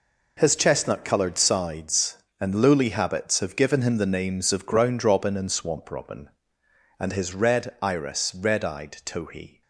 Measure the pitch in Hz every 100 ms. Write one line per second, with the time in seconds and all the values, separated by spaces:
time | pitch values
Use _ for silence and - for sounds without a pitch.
0 | _ _ _ - 151 - 180 143 - 104
1 | - 107 92 85 - 101 87 80 80 -
2 | - - _ _ 98 101 131 143 120 101
3 | 90 80 - - 95 - 135 143 120 113
4 | 98 92 92 92 - 95 - 110 123 120
5 | 117 98 104 98 95 - 85 76 - 67
6 | - 52 73 _ _ _ _ _ _ _
7 | 95 95 90 95 117 120 - - 98 90
8 | 71 67 - 92 104 107 92 73 76 -
9 | - 90 78 71 82 _